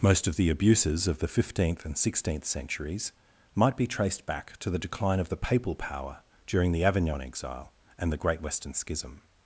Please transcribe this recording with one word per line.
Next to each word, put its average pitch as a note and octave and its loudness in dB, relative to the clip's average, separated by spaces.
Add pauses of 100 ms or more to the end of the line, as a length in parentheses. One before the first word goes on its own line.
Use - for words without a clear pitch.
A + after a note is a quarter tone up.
Most G2 6
of E2 0
the F2+ 4
abuses F2+ 4
of D#2+ 0
the E2 -2
fifteenth E2+ 0
and D#2 -6
sixteenth - -2
centuries D2+ -6 (420)
might A#2+ 4
be B2+ 2
traced G#2 -2
back - -8
to - -4
the F2 0
decline F#2+ 0
of F2 -2
the F#2 -2
papal A#2+ 0
power C2+ -8 (240)
during F2+ 4
the E2+ 2
Avignon F2 2
exile B1+ -10 (280)
and E2 0
the D2+ -2
Great D#2+ -2
Western D2 -6
Schism. C2+ -8 (240)